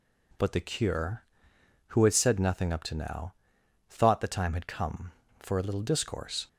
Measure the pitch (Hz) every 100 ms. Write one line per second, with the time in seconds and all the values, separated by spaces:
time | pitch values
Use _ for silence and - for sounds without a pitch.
0 | _ _ _ - 101 98 - - 104 82
1 | 80 113 _ _ _ _ _ _ _ 117
2 | 110 - 127 101 95 90 90 80 - 80
3 | 73 73 80 _ _ _ _ _ _ -
4 | 113 107 92 - 87 85 - - 82 -
5 | 87 - _ _ - 95 98 101 107 156
6 | - 69 - - -